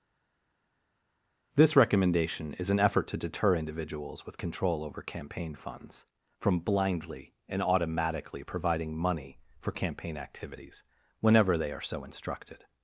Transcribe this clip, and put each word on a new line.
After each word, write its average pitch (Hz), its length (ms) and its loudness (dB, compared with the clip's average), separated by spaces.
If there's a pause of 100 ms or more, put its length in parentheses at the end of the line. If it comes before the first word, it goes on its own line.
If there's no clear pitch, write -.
(1500)
This 151 220 8
recommendation 90 760 4
is 90 160 -4
an 101 100 4
effort 101 280 4
to - 100 -4
deter 87 380 2
individuals 78 680 -6
with - 120 -14
control 82 480 -2
over 73 160 -10
campaign 80 520 -10
funds - 520 -14 (340)
from 90 200 2
blindly 87 720 -2 (120)
and 98 160 -4
automatically 80 800 0
providing 82 540 -2
money 82 420 -2 (200)
for - 140 -4
campaign 82 440 -6
activities 71 680 -14 (380)
whenever 107 360 6
they 76 140 -2
are 67 100 -8
so 71 220 -6
instructed. - 600 -10 (180)